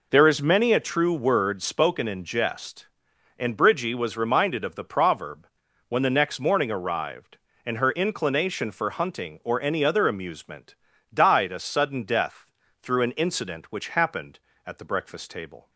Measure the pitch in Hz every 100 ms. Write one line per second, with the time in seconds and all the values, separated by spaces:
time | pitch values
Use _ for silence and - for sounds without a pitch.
0 | _ 135 156 147 147 196 240 190 - 170
1 | 170 160 120 117 98 98 - - 165 175
2 | 113 95 85 117 107 - - - _ _
3 | _ _ _ _ 123 107 185 170 120 123
4 | 117 113 113 135 196 120 92 95 - -
5 | 175 127 76 73 _ _ _ _ _ 123
6 | 131 135 147 - 143 190 127 101 90 85
7 | 76 64 _ - _ _ - 113 131 160
8 | 202 - 147 135 185 - 113 - 104 -
9 | 180 - 85 78 120 120 143 160 143 185
10 | 170 101 90 78 - 73 - _ _ _
11 | _ 113 180 143 95 90 - 147 147 135
12 | 101 117 78 - _ _ _ _ - 127
13 | 123 135 170 - 95 82 - 107 - 170
14 | 165 87 71 - _ _ - 85 78 95
15 | - 85 - 92 80 64 _